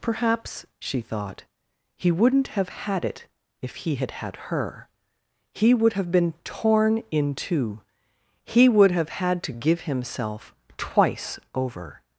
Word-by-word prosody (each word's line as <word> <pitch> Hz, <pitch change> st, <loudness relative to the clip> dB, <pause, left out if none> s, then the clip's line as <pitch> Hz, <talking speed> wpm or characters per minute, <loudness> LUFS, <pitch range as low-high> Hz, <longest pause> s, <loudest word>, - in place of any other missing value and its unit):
Perhaps, 230 Hz, 0 st, -2 dB
she 130 Hz, -, -3 dB
thought, 105 Hz, -4 st, -7 dB, 0.5 s
he 175 Hz, -, +2 dB
wouldn't 255 Hz, +10 st, +3 dB
have 195 Hz, -4 st, -2 dB
had 195 Hz, -2 st, -4 dB
it 470 Hz, +1 st, -7 dB, 0.3 s
if -, -, -8 dB
he -, -, -2 dB
had -, -, -4 dB
had -, -, -8 dB
her. -, -, -6 dB, 0.6 s
He 230 Hz, +3 st, +5 dB
would 225 Hz, -2 st, +4 dB
have 190 Hz, -3 st, -3 dB
been 170 Hz, -2 st, +3 dB
torn 220 Hz, 0 st, +2 dB
in 145 Hz, -2 st, 0 dB
two; 120 Hz, -, -3 dB, 0.6 s
he 240 Hz, +3 st, +6 dB
would 205 Hz, -5 st, +7 dB
have 165 Hz, -3 st, 0 dB
had 180 Hz, 0 st, -2 dB
to -, -, -4 dB
give 155 Hz, +8 st, 0 dB
himself 125 Hz, -7 st, -5 dB, 0.2 s
twice -, -, +1 dB, 0.2 s
over. 105 Hz, -, -6 dB
180 Hz, 145 wpm, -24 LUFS, -, 0.6 s, would